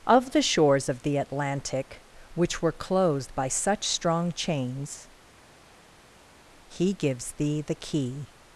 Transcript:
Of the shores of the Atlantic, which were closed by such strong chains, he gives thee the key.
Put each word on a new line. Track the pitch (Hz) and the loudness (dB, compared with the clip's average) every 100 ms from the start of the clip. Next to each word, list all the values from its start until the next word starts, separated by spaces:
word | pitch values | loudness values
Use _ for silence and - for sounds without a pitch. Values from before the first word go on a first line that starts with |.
| - | 6
Of | 240 254 | 4 6
the | 311 | 0
shores | - - 151 139 143 | 2 4 6 6 2
of | 127 | -2
the | 151 143 | -2 -2
Atlantic, | 139 139 143 139 - 131 - - - - - | -2 -4 -2 -4 -4 -4 -6 -14 -20 -20 -10
which | 165 170 - | 0 0 2
were | 165 | -2
closed | - - 185 185 139 127 | -2 -2 2 2 2 -2
by | - 131 | -4 -2
such | - - 208 - | 0 0 0 -2
strong | - 175 165 175 | 0 0 2 0
chains, | - - 147 123 131 143 - - - - - - - - - - - - - - - - - - | -2 -2 -2 -2 -4 -8 -12 -18 -20 -20 -20 -20 -20 -20 -20 -20 -20 -20 -20 -20 -20 -20 -20 -20
he | - 180 | -2 -2
gives | 196 147 123 - | 0 -2 -2 -8
thee | - 147 151 | -4 -2 -2
the | 147 | -4
key. | 160 - 156 127 135 131 - - | -6 -2 -2 -2 -6 -12 -16 -20